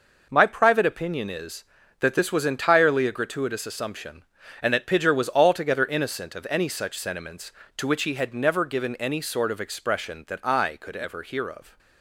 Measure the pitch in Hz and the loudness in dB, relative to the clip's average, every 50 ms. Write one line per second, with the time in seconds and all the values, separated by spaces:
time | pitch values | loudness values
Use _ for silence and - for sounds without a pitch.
0 | _ _ _ _ _ _ 135 143 202 214 - - 220 226 233 220 196 156 - - | _ _ _ _ _ _ 4 4 4 4 4 4 4 6 6 6 2 0 0 -2
1 | 165 175 170 139 107 98 90 80 82 82 - - _ _ _ _ _ _ _ _ | -6 -6 -4 -4 -4 -4 -6 -8 -10 -10 -14 -16 _ _ _ _ _ _ _ _
2 | - 131 - - 180 - 190 160 139 147 135 127 - - 170 165 165 156 139 135 | 0 2 2 2 0 2 0 0 0 0 -2 0 4 6 6 8 8 6 4 4
3 | 131 120 110 - 117 - - 143 135 120 113 107 - 110 - - 120 110 101 - | 0 0 -2 -4 -6 -6 -4 -4 -4 -4 -4 -6 -8 -10 -8 -8 -8 -8 -8 -12
4 | - 78 73 78 _ _ _ _ - - - - - 120 120 123 - - 185 175 | -14 -14 -16 -18 _ _ _ _ -20 -20 -14 -4 0 0 0 0 0 2 0 4
5 | 156 165 151 131 123 120 - 139 151 180 175 - 156 147 135 135 131 - 147 151 | 4 4 4 4 2 2 4 6 6 6 6 2 0 0 0 0 0 0 0 -2
6 | 147 127 - - 92 82 - 90 90 - 147 170 180 143 - - 110 92 - - | -2 -2 -4 -8 -10 -10 -10 -10 -6 -4 -2 -2 -2 -2 -4 -6 -6 -6 -6 -6
7 | - 101 90 87 82 82 85 90 - - _ - - _ _ - - 135 151 147 | -6 -6 -6 -6 -10 -12 -14 -14 -16 -18 _ -20 -20 _ _ -6 0 0 0 0
8 | - 156 139 135 135 120 117 120 131 151 160 180 170 143 135 127 123 123 120 - | 0 -4 -2 -4 -4 -4 -2 0 2 2 2 2 -2 -2 -2 -2 -2 -4 -4 -4
9 | 117 131 147 160 147 - - 123 117 110 110 101 101 - - - _ 120 107 - | -4 -4 -4 -4 -6 -4 -2 -2 0 -2 -2 -6 -8 -10 -10 -6 _ -2 -2 -2
10 | - - 82 80 78 - 95 - - 127 131 131 104 80 78 76 - 95 - - | -2 -10 -12 -12 -10 -12 -12 -6 -2 0 0 0 0 -2 -4 -10 -14 -12 -10 -10
11 | 85 85 - 85 82 - 123 135 123 90 80 - - - _ _ _ _ _ _ | -10 -8 -10 -12 -12 -6 -6 -6 -6 -6 -10 -14 -18 -20 _ _ _ _ _ _